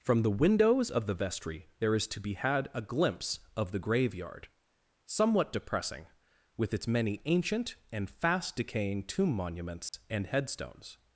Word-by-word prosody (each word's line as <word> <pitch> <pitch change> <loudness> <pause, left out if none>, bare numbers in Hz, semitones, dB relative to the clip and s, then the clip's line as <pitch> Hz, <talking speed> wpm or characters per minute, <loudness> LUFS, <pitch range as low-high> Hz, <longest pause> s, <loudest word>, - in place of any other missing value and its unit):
From 120 -3 +4
the 110 - +4
windows 215 - +6
of 120 -2 0
the 100 - 0
vestry 85 -4 -5
there 110 -1 +2
is 110 -3 +2
to - - -6
be 100 0 -4
had 135 +7 0
a 120 - -3
glimpse 105 - 0
of 90 - -2
the 100 - -2
graveyard, 105 -4 -1 0.6
somewhat 215 -6 +3
depressing, - - -4 0.5
with - - -1
its - - -2
many 115 -3 +1
ancient 180 +8 +1 0.2
and 100 -3 -4
fast 170 - 0
decaying 100 -5 -2
tomb 190 - +1
monuments 85 -5 -5
and 105 -3 -2
headstones. 135 +5 -4
115 Hz, 155 wpm, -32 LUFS, 100-155 Hz, 0.6 s, windows